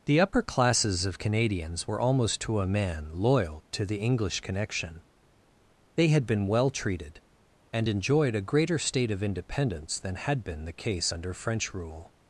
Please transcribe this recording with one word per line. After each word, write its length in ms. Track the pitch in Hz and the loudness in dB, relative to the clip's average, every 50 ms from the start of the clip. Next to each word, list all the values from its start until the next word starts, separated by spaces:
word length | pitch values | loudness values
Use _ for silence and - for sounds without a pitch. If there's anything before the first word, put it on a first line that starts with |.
| _ | _
The 120 | - 147 156 | 4 4 4
upper 220 | 180 - - 240 | 4 4 4 0
classes 640 | 226 - - - 123 123 120 - - 107 95 87 90 | 0 2 2 4 4 6 4 4 2 2 0 0 -2
of 140 | 98 90 | -4 -4
Canadians 680 | - - 107 104 110 117 113 101 87 80 80 85 82 - | -2 -2 0 2 2 2 2 0 -2 -4 -6 -8 -6 -6
were 140 | - 107 110 | -4 -2 0
almost 400 | 120 127 131 131 117 104 - - | 2 2 4 4 2 2 0 -2
to 200 | - - 110 104 | -2 -2 0 0
a 60 | 95 | 2
man 440 | 92 98 104 101 92 80 78 76 76 82 | 2 2 2 0 0 -2 -4 -8 -8 -4
loyal 520 | 87 98 120 139 127 95 80 78 78 _ _ - | 0 2 4 4 4 2 0 -6 -12 _ _ -4
to 120 | - 107 | -4 -2
the 120 | 95 107 | -2 -2
English 420 | 101 104 120 131 113 107 90 - - | -2 0 0 2 2 0 -2 -2 -4
connection. 640 | - - 95 98 107 - - - - 85 82 82 - _ _ _ _ _ _ _ _ _ _ _ _ _ _ _ _ _ _ | -6 -4 -4 -4 -4 -4 -4 -6 -6 -8 -12 -16 -20 _ _ _ _ _ _ _ _ _ _ _ _ _ _ _ _ _ _
They 100 | - 170 | 2 4
had 180 | 165 151 156 123 | 6 4 4 4
been 220 | 104 113 104 101 | 2 2 2 2
well 220 | 98 107 117 131 139 | 2 2 2 2 2
treated 520 | - - - 110 92 82 76 80 - - _ _ _ _ _ _ _ _ _ _ - | 0 -2 -4 -4 -4 -4 -6 -12 -16 -20 _ _ _ _ _ _ _ _ _ _ -2
and 160 | 113 110 113 | 0 0 2
enjoyed 480 | 104 101 92 127 139 156 151 131 107 | 0 0 2 2 2 4 4 2 0
a 60 | 107 | -2
greater 360 | 98 98 139 151 160 165 170 151 | -2 2 2 2 2 2 0 -2
state 320 | - - - 131 123 110 | -2 -2 0 0 0 0
of 140 | 104 92 104 | 0 -2 -2
independence 760 | 104 95 90 - - - - 143 120 87 78 78 - - - | -2 -2 -4 -6 -4 -2 -2 0 0 -2 -4 -8 -8 -10 -6
than 160 | - 95 92 | -6 -6 -6
had 300 | - - - 143 127 98 | -4 -2 -2 -2 -2 -2
been 220 | 78 80 76 78 | -6 -8 -6 -8
the 60 | 87 | -10
case 400 | - - - 123 98 85 - - | -10 -6 -4 -4 -4 -2 -2 -4
under 220 | - 85 80 92 | -4 -4 -6 -8
French 400 | 90 - - 117 113 110 - - | -8 -4 -4 -4 -2 -2 -4 -6
rule. 400 | - 95 85 82 80 82 - - _ _ _ | -8 -10 -10 -10 -12 -14 -16 -20 _ _ _